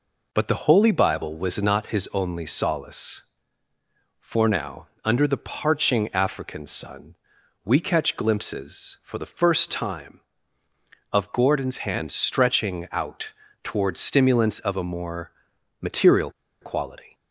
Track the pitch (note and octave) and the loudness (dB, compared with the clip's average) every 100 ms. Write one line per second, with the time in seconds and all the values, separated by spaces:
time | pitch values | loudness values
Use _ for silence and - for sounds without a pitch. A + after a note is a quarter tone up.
0 | _ _ _ - - G2+ - F3 A3+ E3+ | _ _ _ -4 0 0 4 6 4 4
1 | F2+ D#2 D#2 D#2+ F#2 F#2+ G2+ G#2 - G#2 | 2 2 -4 -4 -2 0 2 0 0 -4
2 | - G2 F2+ E2+ D#2+ - F2+ D2+ - - | -2 -2 -2 -4 -4 -2 0 -2 -6 -8
3 | - - _ _ _ _ _ _ _ _ | -8 -10 _ _ _ _ _ _ _ _
4 | _ _ _ A2+ A2 F2+ C#2+ C#2 - _ | _ _ _ 2 2 2 -4 -12 -18 _
5 | A2+ A#2+ C#3+ C3+ - - D3+ D3+ - A#2+ | -2 0 0 0 -6 -4 -2 0 0 0
6 | G#2 F#2 F#2+ - G2+ E2 D2 - C#2 C2+ | 0 0 -2 -4 -12 -10 -6 -6 -6 -12
7 | D2 - _ _ _ _ - C3+ - E3 | -18 -20 _ _ _ _ 0 0 4 0
8 | D3+ - A2 G#2+ - C#2+ C#2 - - - | 0 -2 0 0 -2 -6 -8 -12 -12 -14
9 | - - D#2 - F3 D#3+ - - G#2+ E2 | -12 -8 -8 2 2 4 0 -2 -4 -8
10 | C#2+ - _ _ _ _ _ _ _ _ | -12 -20 _ _ _ _ _ _ _ _
11 | _ G2+ F#2+ - C3 D3 C3 - G#2 G2 | _ -2 0 0 2 2 0 -4 -4 -4
12 | D#2+ - - - B2+ - G#2 F2+ F2 F2 | -4 -2 0 2 2 2 -2 -4 -6 -6
13 | D2 - - _ - _ - G#2+ G2 F2 | -6 -8 -14 _ -20 _ -4 0 0 0
14 | - C#3 C3 B2 A2 - G#2 F#2 F2+ F2 | 2 4 4 4 2 0 -2 -2 -4 -4
15 | F2 E2+ E2+ _ _ _ _ _ F#2 - | -6 -6 -10 _ _ _ _ _ -4 6
16 | F3+ A2 D2 - _ _ - D#2+ C#2+ - | 6 6 0 -8 _ _ -6 -4 -4 -10
17 | - _ _ | -20 _ _